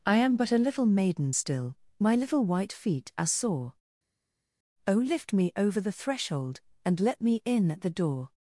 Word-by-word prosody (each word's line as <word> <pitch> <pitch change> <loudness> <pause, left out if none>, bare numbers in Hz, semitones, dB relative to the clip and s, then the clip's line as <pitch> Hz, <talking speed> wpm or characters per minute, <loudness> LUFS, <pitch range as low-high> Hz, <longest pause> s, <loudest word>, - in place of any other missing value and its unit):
I 200 +2 +5
am 250 +2 +5
but 240 -1 0
a 235 - +5
little 265 +1 +2
maiden 180 -9 +2
still, 130 -2 -1 0.2
My 215 +2 +4
little 265 +1 +1
white 190 +3 -1
feet 155 - -4
are 165 - -1
sore. 155 - 0 1.1
Oh, 200 +3 +4
lift 285 +1 -2
me 185 -3 +2
over 205 +1 +1
the 210 0 -3
threshold, 150 - -4 0.2
and 180 0 +1
let 230 +3 +1
me 230 -1 +1
in 225 -8 +2
at 160 +5 -6
the 185 -3 -2
door! 140 -7 -3
200 Hz, 185 wpm, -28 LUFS, 165-235 Hz, 1.1 s, I